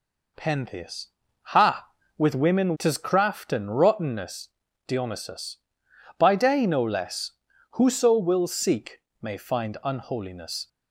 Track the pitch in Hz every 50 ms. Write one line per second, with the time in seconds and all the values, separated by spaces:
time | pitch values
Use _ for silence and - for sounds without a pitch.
0 | _ _ _ _ _ _ _ - - 160 151 139 127 - - 90 85 - - -
1 | - _ _ _ _ _ _ _ _ - - 175 208 180 - - - _ _ _
2 | _ _ _ - 151 151 143 131 143 170 185 190 190 185 160 - - 165 135 -
3 | - - - 190 202 214 - - - - - 113 101 101 107 127 165 208 220 220
4 | 170 139 117 104 92 - - - - _ _ _ _ _ _ _ _ - 127 127
5 | 123 120 104 - - - 92 - - - - _ _ _ _ _ _ _ _ -
6 | - - - _ 165 185 202 190 247 262 277 285 247 190 160 135 120 113 104 95
7 | 90 - - - - - _ _ _ _ _ _ _ _ - - - 262 - -
8 | - 233 226 226 185 170 185 185 175 170 - - - 202 147 107 - - - _
9 | _ _ _ _ - 110 104 92 - - 135 120 113 107 104 - - 139 139 123
10 | - - 135 117 98 92 92 90 82 - - - - _ _ _ _ _